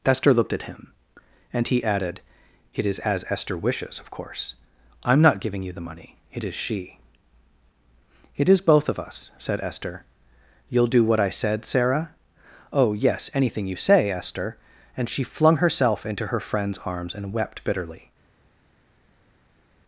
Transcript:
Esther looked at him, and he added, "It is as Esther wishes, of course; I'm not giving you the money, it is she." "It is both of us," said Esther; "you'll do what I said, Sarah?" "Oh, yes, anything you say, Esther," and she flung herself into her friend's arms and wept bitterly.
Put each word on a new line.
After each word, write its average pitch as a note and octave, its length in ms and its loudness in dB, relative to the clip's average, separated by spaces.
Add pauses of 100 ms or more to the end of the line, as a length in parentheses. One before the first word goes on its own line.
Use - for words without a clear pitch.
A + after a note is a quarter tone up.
Esther C3+ 280 4
looked A2+ 200 2
at F#2+ 100 -6
him, - 240 -14 (640)
and A#2+ 140 0
he A#2+ 160 0
added, G2 380 -2 (520)
"It G#2 140 -2
is G2 120 0
as G2 300 0
Esther G2 260 -2
wishes, G2+ 440 -4
of - 100 -18
course; - 460 -10 (480)
I'm C3 180 4
not B2+ 200 6
giving G2 200 -4
you F#2 120 -6
the F2+ 80 -10
money, D#2+ 360 -12 (140)
it - 120 -6
is F#2+ 120 -6
she." - 440 -6 (1400)
"It C#3+ 140 2
is F#3+ 120 6
both D3+ 280 6
of - 80 -4
us," - 400 -12
said G#2 240 -4
Esther; F#2 440 -8 (640)
"you'll A#2+ 180 4
do A#2+ 160 4
what A2 160 4
I G2+ 100 2
said, A2 360 -2
Sarah?" C3 500 0 (580)
"Oh, A#2+ 200 4
yes, G#2+ 420 0
anything A#2 320 0
you F#2+ 80 -4
say, D3+ 340 4
Esther," F#2+ 480 -6 (400)
and B2 100 -2
she - 160 -4
flung D#3 340 4
herself B2+ 460 2
into G#2+ 240 -4
her A#2 120 -2
friend's G2+ 400 -2
arms F2+ 340 -6
and G2+ 200 -8
wept - 300 -6
bitterly. F2 460 -6 (1800)